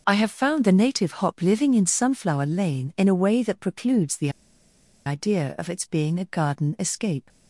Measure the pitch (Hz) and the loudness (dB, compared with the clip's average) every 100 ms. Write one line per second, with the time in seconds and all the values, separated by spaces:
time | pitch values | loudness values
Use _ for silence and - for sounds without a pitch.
0 | - 202 220 - 269 311 214 185 247 - | 2 2 0 0 0 2 4 4 4 0
1 | 175 - 175 - 170 220 285 240 180 - | -4 -2 -4 0 0 2 2 2 2 0
2 | 247 262 180 143 143 175 190 135 131 - | 0 0 -2 0 0 -2 -2 -2 -6 0
3 | 196 185 190 233 220 190 185 - 247 254 | 2 4 2 2 0 -4 -6 -4 0 0
4 | 151 - 143 - _ _ _ _ _ _ | 0 -2 -4 -6 _ _ _ _ _ _
5 | 139 143 208 196 139 143 175 - - 160 | -6 -4 0 0 -2 -6 -8 -8 -4 -2
6 | 151 170 185 - 147 139 151 - 185 - | 0 -2 -4 -2 -2 0 -4 -2 -6 -4
7 | 220 139 _ _ | -4 -4 _ _